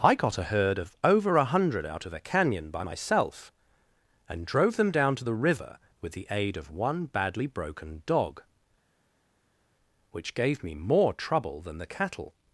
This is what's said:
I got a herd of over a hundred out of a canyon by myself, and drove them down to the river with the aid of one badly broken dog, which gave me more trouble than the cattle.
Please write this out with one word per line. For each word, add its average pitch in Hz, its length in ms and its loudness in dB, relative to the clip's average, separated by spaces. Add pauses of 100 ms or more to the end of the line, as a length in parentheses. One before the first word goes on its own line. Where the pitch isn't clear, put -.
I 196 120 8
got - 240 -2
a 92 40 -4
herd 98 360 2
of 87 120 -8 (120)
over 196 340 4
a 143 80 6
hundred 135 400 2
out 78 220 -8
of 92 60 -10
a 78 60 -10
canyon 104 520 -2
by 82 120 -6
myself, - 680 -2 (760)
and 85 160 -6
drove 190 320 2
them 208 140 4
down 139 260 2
to 127 80 -10
the 117 100 -2
river 110 460 0 (240)
with 82 80 -6
the 92 180 -10
aid 101 260 0
of 73 140 -8
one 135 440 -2
badly 101 340 0
broken 80 580 -8
dog, 113 380 0 (1700)
which - 220 -10
gave 131 280 0
me 82 100 -6
more 113 400 2
trouble 98 480 -2
than 82 180 -10
the 87 80 -8
cattle. 104 480 -6 (180)